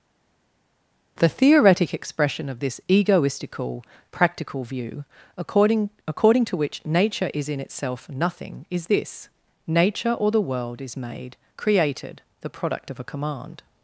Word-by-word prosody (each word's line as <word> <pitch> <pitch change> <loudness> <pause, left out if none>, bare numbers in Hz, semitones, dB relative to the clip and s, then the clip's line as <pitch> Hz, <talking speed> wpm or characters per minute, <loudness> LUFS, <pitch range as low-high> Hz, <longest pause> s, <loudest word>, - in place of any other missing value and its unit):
The 165 - +5
theoretic 225 - +6
expression 150 0 -2
of 130 -3 -8
this 135 -2 -4
egoistical, 145 - +1 0.3
practical 135 -2 0
view, 125 +2 -8 0.3
according 210 +4 +2 0.2
according 225 +10 +4
to 185 - -4
which 150 -2 -4
Nature 185 +4 +1
is 150 0 -4
in 145 -2 -4
itself 130 -2 -6
nothing, 165 +5 -5
is 175 -2 -4
this: 205 - -2 0.4
Nature 185 +8 +2
or 210 -2 +1
the 220 0 +3
world 125 - -5
is 130 -2 -9
made, 125 0 -10 0.2
created, 175 -10 0 0.2
the - - -7
product - - -5
of - - -13
a - - -7
command. 145 -1 -8
160 Hz, 135 wpm, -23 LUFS, 135-205 Hz, 0.4 s, theoretic